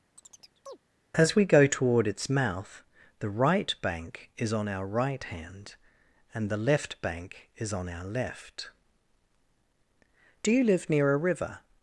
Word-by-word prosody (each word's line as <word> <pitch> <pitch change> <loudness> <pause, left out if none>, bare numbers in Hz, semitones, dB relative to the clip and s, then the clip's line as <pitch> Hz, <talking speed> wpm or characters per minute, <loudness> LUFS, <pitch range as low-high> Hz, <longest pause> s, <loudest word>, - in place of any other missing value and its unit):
As 160 0 +6
we 210 -2 +5
go 150 -5 +8
toward 120 -5 +2
its 100 - -4
mouth, 120 -9 -2 0.4
the 110 - -5
right 135 - +2
bank 85 -4 -7
is 115 -2 -3
on 105 -2 -2
our 95 -1 -5
right 125 +6 -2
hand, 90 +4 -13 0.6
and 110 -3 -4
the 105 - -2
left 145 +7 0
bank 85 +3 -9
is 110 -3 -6
on 90 -3 -6
our 90 +1 -10
left. 115 +6 -8 1.7
Do - - +1
you 255 +3 +5
live 180 -6 +2
near 140 -2 +4
a - - +2
river? 175 +2 -3
115 Hz, 140 wpm, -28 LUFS, 100-145 Hz, 1.7 s, go